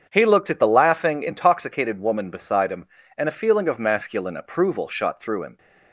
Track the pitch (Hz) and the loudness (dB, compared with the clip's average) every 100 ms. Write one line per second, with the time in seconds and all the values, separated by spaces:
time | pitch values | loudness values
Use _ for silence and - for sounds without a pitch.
0 | _ 202 226 202 190 151 110 117 160 160 | _ 2 4 4 2 0 4 6 4 2
1 | 165 147 165 156 180 170 135 - 120 101 | -2 -2 -6 2 2 2 -4 -4 -4 -2
2 | 104 107 95 87 - 101 95 90 82 _ | -2 -2 -6 -10 -2 0 0 -4 -12 _
3 | _ - 151 - 220 214 170 117 110 104 | _ -6 -6 -2 0 2 0 -2 -2 -2
4 | - 107 92 76 - - 190 113 76 - | -2 -6 -6 -8 -8 -2 0 0 -6 -4
5 | 95 - - 104 71 58 _ _ _ | -4 -4 -6 -6 -6 -14 _ _ _